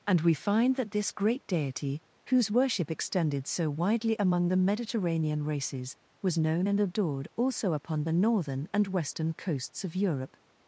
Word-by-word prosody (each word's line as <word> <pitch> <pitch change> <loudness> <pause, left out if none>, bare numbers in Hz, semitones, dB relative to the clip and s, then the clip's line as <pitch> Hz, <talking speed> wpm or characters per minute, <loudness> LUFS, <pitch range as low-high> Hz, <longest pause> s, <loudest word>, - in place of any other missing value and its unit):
And 180 -5 +4
we 170 0 +5
find 220 - +2
that 250 -6 -3
this 210 -1 0
great 225 +7 0
deity, 140 -3 -2 0.3
whose 245 -4 +3
worship 235 - +2
extended 155 -4 -1
so 165 -3 0
widely 215 +9 +1
among 180 -3 +3
the 185 +1 +2
Mediterranean 185 -7 0
races, 135 -3 -3 0.3
was 185 -4 0
known 160 +4 +2
and 200 +1 +2
adored 175 -8 -1
also 235 -7 +1
upon 150 0 -2
the 160 +1 -2
northern 170 - +1
and 205 0 +3
western 165 -3 -2
coasts 155 0 -4
of 175 - -5
Europe. 160 -9 -1
175 Hz, 165 wpm, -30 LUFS, 155-210 Hz, 0.3 s, we